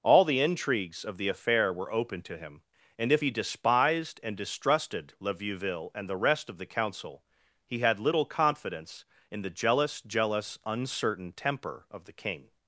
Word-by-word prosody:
All 190 - +10
the 135 -5 +3
intrigues 130 - 0
of 105 -4 -8
the 100 - -2
affair 115 0 +3
were 90 +1 -6
open 110 -6 -3
to 85 - -10
him, 75 -2 -14 0.4
and 115 +3 0
if 150 0 +6
he 145 -2 +1
despised 125 +7 +2
and 110 -3 -5
distrusted 135 - -1
La 100 +1 -2
Vieuville 100 0 -5
and 100 -2 -8
the 95 - -3
rest 150 +10 +2
of - - -11
the - - -9
Council, - - -4 0.4
he 120 - -5
had 115 -3 +4
little 155 +7 +2
confidence 150 - -1 0.2
in 105 -1 -8
the 95 - -5
jealous 125 - +2
jealous, 105 -1 -1
uncertain 110 -6 -3
temper 140 -1 -4
of - - -14
the - - -19
King. - - -6
110 Hz, 175 wpm, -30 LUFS, 100-140 Hz, 0.4 s, All